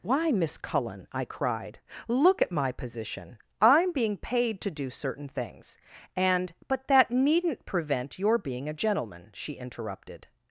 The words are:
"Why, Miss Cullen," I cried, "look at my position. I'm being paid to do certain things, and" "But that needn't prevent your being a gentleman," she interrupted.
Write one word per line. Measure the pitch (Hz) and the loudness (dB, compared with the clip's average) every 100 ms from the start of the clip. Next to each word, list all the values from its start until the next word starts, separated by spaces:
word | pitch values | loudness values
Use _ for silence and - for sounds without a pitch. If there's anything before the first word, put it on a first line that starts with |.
"Why, | 180 285 330 | 2 2 4
Miss | 214 165 - | 2 2 0
Cullen," | - 147 117 98 87 | 0 0 0 -8 -6
I | 127 | -6
cried, | 127 - 131 113 104 - _ - - | -4 -2 -2 0 -6 -14 _ -14 -2
"look | 247 320 381 | 4 4 4
at | - | 0
my | 170 135 | 0 -2
position. | - 123 113 107 - 87 110 _ _ | -2 -6 -6 -6 -8 -10 -16 _ _
I'm | 220 294 370 | 6 6 4
being | 294 220 202 | 0 -2 -2
paid | - 240 240 202 | -2 0 0 0
to | 202 | -4
do | 151 135 | -2 -4
certain | - 135 123 143 | -2 -4 -4 -6
things, | - 110 78 - - _ - - | -6 -6 -8 -10 -10 _ -20 -10
and" | - 185 180 180 - - | 0 2 2 0 -8 -4
"But | 262 - | -4 4
that | 269 247 | 4 6
needn't | 247 277 330 339 - | 4 4 4 0 -4
prevent | - 180 151 127 139 - | -2 -2 0 -2 -2 0
your | 202 226 | 2 2
being | 143 123 143 | 0 -4 -4
a | |
gentleman," | 156 220 190 113 87 90 | 0 0 0 -2 -10 -16
she | - - | -8 -8
interrupted. | 135 127 - 107 95 - 85 - _ _ | -6 -8 -6 -6 -6 -10 -14 -16 _ _